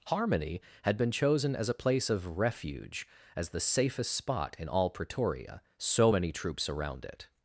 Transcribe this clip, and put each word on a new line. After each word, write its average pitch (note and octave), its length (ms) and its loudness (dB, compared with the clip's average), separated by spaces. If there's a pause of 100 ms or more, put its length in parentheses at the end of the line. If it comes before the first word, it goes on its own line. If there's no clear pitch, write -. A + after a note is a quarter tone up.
Harmony F#2 540 0 (220)
had G#2 140 2
been A#2+ 140 2
chosen C#3+ 440 2
as A2 160 -2
a A#2+ 60 0
place C3 340 0
of F2+ 300 -2
refuge, D#2 680 -4 (300)
as E2+ 140 -4
the - 100 -4
safest - 520 0
spot - 460 -4
in E2 100 -6
all F2+ 220 2
Pretoria, E2 720 -4 (160)
so A2+ 340 6
many F2 220 4
troops - 360 -4
around D2 380 -4
it! - 220 -14 (160)